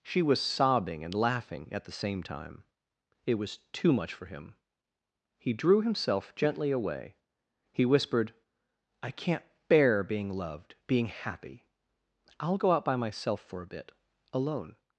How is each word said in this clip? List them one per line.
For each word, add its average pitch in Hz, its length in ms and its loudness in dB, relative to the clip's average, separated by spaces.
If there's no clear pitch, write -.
She - 180 0
was 143 200 4
sobbing 98 640 2
and 85 100 -6
laughing 110 580 -2
at 101 140 -8
the - 60 -16
same 98 320 -4
time. 78 400 -12
It 123 100 2
was 101 220 -6
too - 360 0
much 87 200 -2
for - 120 -14
him. 80 300 -16
He 127 160 -4
drew 185 280 4
himself 196 540 -2
gently 151 360 0
away. 87 440 -4
He 123 140 2
whispered: 123 480 2
"I 143 100 -8
can't - 320 -4
bear 127 360 6
being 101 300 -4
loved 82 420 -8
being 120 180 2
happy. - 600 -10
I'll 175 180 0
go 190 140 4
out 156 120 2
by 131 120 0
myself 110 440 -2
for 90 220 -10
a 90 60 -12
bit 85 240 -14
alone. 131 420 -4